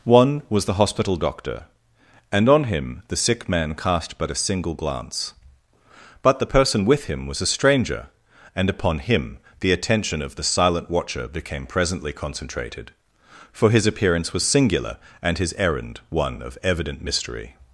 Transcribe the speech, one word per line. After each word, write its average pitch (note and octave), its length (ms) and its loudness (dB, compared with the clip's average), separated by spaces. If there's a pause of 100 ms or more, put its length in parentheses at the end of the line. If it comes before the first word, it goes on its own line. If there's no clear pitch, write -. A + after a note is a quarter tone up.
One B2+ 460 6
was G#2 160 0
the G2 140 -2
hospital G2 360 2
doctor, C#2 500 -6 (680)
and G#2 180 4
on D3 140 8
him C#2+ 460 -4
the F2+ 60 -4
sick - 320 -2
man D#2+ 280 0
cast F2 420 -2
but D2+ 140 -4
a C#2+ 100 -4
single F2 320 -2
glance; C#2 600 -6 (920)
but C3+ 160 4
the A#2 80 0
person C3 400 4
with C#3 200 4
him C2+ 200 -6
was C#2+ 160 -8
a - 40 -2
stranger, F#2+ 600 0 (500)
and F#2+ 140 2
upon E2 300 0
him C#2 400 -2 (200)
the F#2 140 4
attention F2+ 480 0
of C#2 140 -10
the D#2 80 -8
silent F2+ 460 2
watcher D#2 380 -4
became C#2 380 -8
presently E2 480 -2
concentrated, C2+ 760 -10 (600)
for A2 180 4
his A2 160 4
appearance F2 460 0
was F2+ 120 -4
singular E2 520 2 (260)
and E2+ 160 -2
his F2+ 200 -2
errand B1+ 500 -2
one C#2 340 -4
of A#1+ 220 -14
evident D#2+ 380 -2
mystery. - 540 -8 (180)